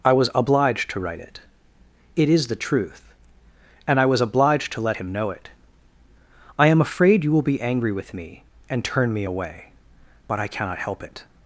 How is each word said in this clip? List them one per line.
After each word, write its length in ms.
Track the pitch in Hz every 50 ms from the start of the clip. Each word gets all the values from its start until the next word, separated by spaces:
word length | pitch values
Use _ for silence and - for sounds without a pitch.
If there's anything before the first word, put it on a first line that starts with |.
| -
I 100 | 131 131
was 160 | 131 131 - -
obliged 540 | 127 127 127 139 139 139 131 117 - - -
to 80 | - 98
write 200 | 92 87 85 80
it. 220 | - - _ - - - _ _ _ _ _ _ - _ _ _ _ _ _
It 140 | - 156 147
is 180 | 165 165 139
the 80 | 120 113
truth, 580 | - - - 147 123 95 - - - - - _ _ _ _ _ _ _ - _ _ _ _ _ _ _
and 120 | - 143 135
I 60 | 131
was 160 | 131 131 123
obliged 500 | 123 107 104 127 139 147 151 143 - - -
to 80 | 120
let 160 | 110 113 107
him 180 | - 95 92
know 180 | 92 104 110 101
it. 200 | 90 - _ - - _ _ _ _ _ _ _ _ _ _ _ _ _ _ _ _ - - - - -
I 80 | 147
am 140 | 156 160 160
afraid 420 | 151 - - - 180 185 214 208
you 80 | 147 151
will 120 | 156 156
be 180 | 139 143 139 -
angry 320 | 120 120 127 123 117 110
with 200 | 101 95 - -
me, 320 | - 92 85 - - - _ _ _ - - _
and 140 | 131 123
turn 300 | - - - 135 127 117
me 120 | 110 107
away; 500 | 101 95 90 92 90 80 80 - - - _ _ _ _ - - - - _ _ _
but 120 | - 113 101
I 80 | 104
cannot 320 | 104 - - 107 92 90 -
help 240 | - 107 98 -
it.' 220 | - - - - - _ _ _ _